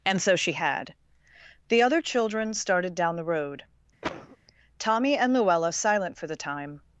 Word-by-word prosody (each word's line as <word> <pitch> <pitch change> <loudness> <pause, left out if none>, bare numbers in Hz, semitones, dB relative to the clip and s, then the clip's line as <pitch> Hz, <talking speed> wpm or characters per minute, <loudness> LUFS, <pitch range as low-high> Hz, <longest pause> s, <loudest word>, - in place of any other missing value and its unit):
And 190 0 +2
so 185 +1 +4
she - - +1
had. - - -2 0.7
The 235 +1 +5
other 310 +7 +4
children 220 -6 -1
started 185 -3 0
down 170 -1 0
the 165 0 -7
road, 145 -4 -4 1.2
Tommy 240 +6 +2
and 250 +1 +3
Luella 170 -8 +3
silent 205 -1 0
for 165 - -10
the 155 - -7
time. 145 0 -8
190 Hz, 155 wpm, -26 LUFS, 165-225 Hz, 1.2 s, The